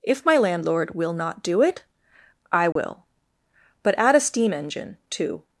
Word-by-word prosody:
If 270 - -1
my 325 -2 +6
landlord 170 - 0
will 165 0 -3
not 165 +5 -6
do 175 0 +1
it, 350 +6 +2 0.7
I 170 0 +3
will; 165 -2 -4 0.8
but 205 -2 +3
add 255 +6 +6
a - - +9
steam 235 -7 0
engine, 145 0 -9
too." - - -5
190 Hz, 160 wpm, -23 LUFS, 165-265 Hz, 0.8 s, a